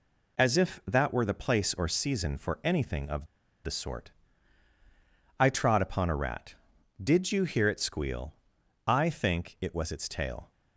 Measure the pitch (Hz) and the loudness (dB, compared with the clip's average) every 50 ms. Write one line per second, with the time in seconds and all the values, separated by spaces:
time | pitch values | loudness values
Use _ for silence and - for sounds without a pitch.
0 | _ _ _ _ _ _ _ - 131 123 127 175 185 - - - _ - 95 127 | _ _ _ _ _ _ _ 2 2 4 4 4 2 2 0 -10 _ 2 2 2
1 | 143 - - 123 117 98 98 - - - 123 107 95 - - - 87 80 - - | 2 4 2 0 0 0 -2 -2 0 2 2 2 2 0 0 0 0 0 0 -2
2 | - 143 139 104 85 76 71 - - - 78 - - 156 185 165 113 - 87 73 | 0 -2 -2 -2 -2 -4 -4 -4 -4 -4 -4 -2 -2 0 0 0 0 -2 -2 -4
3 | 69 71 73 73 76 - _ _ _ _ _ _ _ - - - - - 62 58 | -4 -4 -6 -6 -6 -10 _ _ _ _ _ _ _ -6 -6 -6 -6 -6 -8 -8
4 | - - _ _ _ _ _ _ _ _ _ _ _ _ _ _ _ - _ _ | -10 -14 _ _ _ _ _ _ _ _ _ _ _ _ _ _ _ -20 _ _
5 | _ _ _ _ _ _ _ - 131 135 135 - - 127 110 101 95 - - 101 | _ _ _ _ _ _ _ 2 2 2 2 2 2 4 4 4 2 0 0 0
6 | 90 87 78 71 71 64 57 - _ - - _ _ _ _ _ _ _ _ - | 0 0 0 0 -2 -4 -6 -8 _ -18 -20 _ _ _ _ _ _ _ _ -6
7 | 95 113 156 180 185 - 208 196 190 156 - - 104 104 98 - - - - 78 | 0 2 2 2 2 0 0 0 0 0 0 2 2 2 2 0 -4 -4 -4 -4
8 | 73 67 64 60 65 78 - _ _ _ _ _ _ _ _ _ _ - 120 135 | -4 -4 -4 -6 -8 -10 -14 _ _ _ _ _ _ _ _ _ _ 2 2 2
9 | 156 170 156 - - 98 87 85 85 - - _ 92 90 - 82 80 - 80 - | 2 0 -2 0 0 0 0 0 -4 -8 -8 _ -8 -4 -2 -4 -4 -4 -6 -8
10 | - - - - 73 64 58 - - _ _ _ _ _ _ | -8 -8 -6 -4 -4 -4 -6 -10 -14 _ _ _ _ _ _